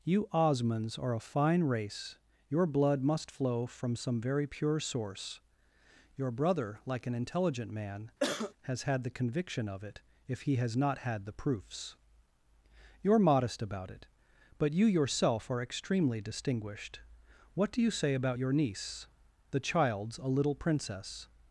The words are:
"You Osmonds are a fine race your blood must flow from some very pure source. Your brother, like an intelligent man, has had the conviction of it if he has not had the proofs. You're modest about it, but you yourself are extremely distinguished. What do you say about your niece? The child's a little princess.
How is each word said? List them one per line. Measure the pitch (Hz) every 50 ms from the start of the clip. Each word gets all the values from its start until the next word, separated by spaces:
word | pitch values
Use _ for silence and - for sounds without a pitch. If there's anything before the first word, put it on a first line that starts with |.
| _
"You | 156 180 208 208 - -
Osmonds | 165 165 156 143 123 120 117 113 110 110 110 -
are | 151 135 127 120
a | 113
fine | - - - 147 143 156 170 180 170
race | 139 123 110 104 101 - - - - - _ _ _ _ _ _ _
your | 135 160 185
blood | 165 135 143 143 143 143 135 127
must | 143 156 156 - -
flow | - - 135 127 120 117 123
from | 123 - - - 123 120
some | - - 135 120 117
very | 110 127 139 147 147
pure | 139 - - 151 151 156 156
source. | - - - 160 110 98 95 - - - - - _ _ _ _ _ _ _ _ _ - - - - _ -
Your | - 135 127
brother, | 117 117 147 175 190 156 120 101 104 - -
like | 131 127 123 -
an | 127 120
intelligent | 117 120 - - 175 185 175 131 120 113 98
man, | 104 107 107 98 98 101 107 110 _ _ 277 - - - 220 190 - _ _
has | - 127 117 -
had | 143 135 131 123
the | 127
conviction | - - 127 120 117 170 180 - - 131 110
of | 104 98 95 107
it | 101 - - _ _ _ _ _ -
if | 123 - -
he | 147 139
has | 120 127 117 110
not | 127 143 143 131 -
had | - 127 113 104 98
the | 107 101
proofs. | - - 147 131 95 - - - - - - - _ _ _ - - _ _ _ _ _ _ _ _ _ _ - - - - - - -
You're | 190 214 226
modest | 196 160 143 131 123 117 - -
about | 117 98 104 95 92 -
it, | 95 - - _ _ _ _ _ _ _ - _ - _
but | 151 151 151
you | 180 220
yourself | 226 185 165 143 127 - - 196 147 117 107 - -
are | 127 120
extremely | 123 - - - - - 190 190 170 131 117 110
distinguished. | 104 113 - - - 147 127 113 107 104 104 - - - - - - - - - - - - - - - _
What | 165 202 208 -
do | 247
you | 233 226
say | - - - 143 135
about | 131 127 131 123
your | 123 131 131
niece? | 135 151 156 113 95 - - - - - - - _ _ - - _ _ _ _
The | - 139
child's | - - - 170 151 123 107 98 104 113 117 -
a | 175
little | 135 131 139 139 147 143
princess. | - - 170 156 139 - - 101 95 - - - - - - - - - -